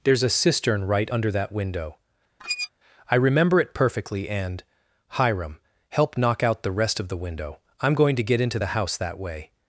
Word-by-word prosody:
There's 135 -2 +4
a 125 - +3
cistern 115 - +3
right 105 +3 0
under 115 -2 0
that 100 -1 -2
window. 95 -6 -5 1.1
I 125 - +5
remember 155 +8 +5
it - - -2
perfectly 105 -6 -1
and, 95 -3 -5 0.5
Hiram, 90 -12 -1 0.3
help 150 +1 +1
knock 120 -1 +1
out 115 -1 +1
the 95 - -2
rest 110 +3 0
of 100 -4 -6
the 95 - -5
window. 80 -4 -9 0.2
I'm 135 +3 +3
going 145 -2 +4
to 120 - +1
get 120 +2 +2
into 120 -2 0
the 100 -3 -2
house - - -1
that - - -6
way." 80 -5 -10
110 Hz, 185 wpm, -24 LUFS, 95-125 Hz, 1.1 s, I